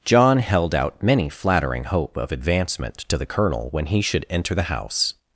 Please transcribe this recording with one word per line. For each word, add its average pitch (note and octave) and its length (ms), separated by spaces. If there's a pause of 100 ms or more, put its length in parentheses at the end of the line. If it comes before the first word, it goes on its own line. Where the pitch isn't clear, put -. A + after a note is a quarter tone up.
John B2+ 360
held F2 340
out C#2+ 300
many G#2 260
flattering C#2 560
hope E2 320
of B1 140
advancement D2 680 (100)
to - 100
the - 80
Colonel C2 460
when D#2 140
he G2+ 160
should - 280
enter F2 260
the F2 80
House. A#1 500 (220)